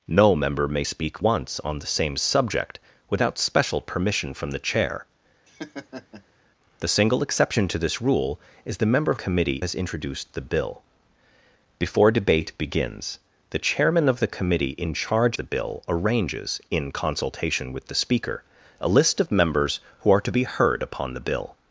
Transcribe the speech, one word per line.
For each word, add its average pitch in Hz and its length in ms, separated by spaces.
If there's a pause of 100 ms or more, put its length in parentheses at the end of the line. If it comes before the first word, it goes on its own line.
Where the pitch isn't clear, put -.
No 98 280
member 71 320
may 73 160
speak 78 420
once 92 440
on 76 140
the - 80
same 73 300
subject - 600 (300)
without 120 300
special - 420
permission 87 520
from 71 180
the 69 80
chair. - 460 (1700)
The - 80
single 110 340
exception - 460
to - 100
this 80 240
rule 76 380 (260)
is 110 120
the 110 80
member 139 300
committee 85 480
has - 160
introduced - 580
the - 80
bill. 65 420 (960)
Before 107 320
debate 85 460
begins, 62 640 (320)
the - 80
chairman 156 500
of 120 100
the 107 80
committee 80 500
in 82 160
charge 117 440
the - 80
bill 55 440
arranges, 87 720 (100)
in 71 220
consultation 71 800
with 65 160
the - 60
Speaker, - 500 (360)
a - 80
list 127 320
of - 120
members 78 480 (200)
who 104 100
are 98 100
to 101 120
be 123 120
heard 85 380
upon 65 320
the 64 60
bill. 58 360 (140)